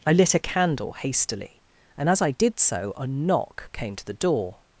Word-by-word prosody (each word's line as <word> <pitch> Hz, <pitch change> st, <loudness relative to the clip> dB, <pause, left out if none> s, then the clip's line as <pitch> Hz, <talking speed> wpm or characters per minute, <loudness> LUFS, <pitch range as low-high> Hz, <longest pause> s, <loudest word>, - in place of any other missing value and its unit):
I 155 Hz, -, +5 dB
lit 185 Hz, 0 st, +6 dB
a 170 Hz, -, +4 dB
candle 170 Hz, -4 st, -1 dB
hastily, 130 Hz, -1 st, -2 dB, 0.4 s
and 145 Hz, +4 st, -1 dB
as 190 Hz, +2 st, +4 dB
I 150 Hz, -, +2 dB
did 225 Hz, -, 0 dB
so 100 Hz, -1 st, +2 dB
a 135 Hz, -, -7 dB
knock 145 Hz, +7 st, -2 dB
came 105 Hz, -4 st, -8 dB
to -, -, -12 dB
the 105 Hz, -, -8 dB
door. 155 Hz, -, -2 dB
155 Hz, 200 wpm, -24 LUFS, 130-180 Hz, 0.4 s, lit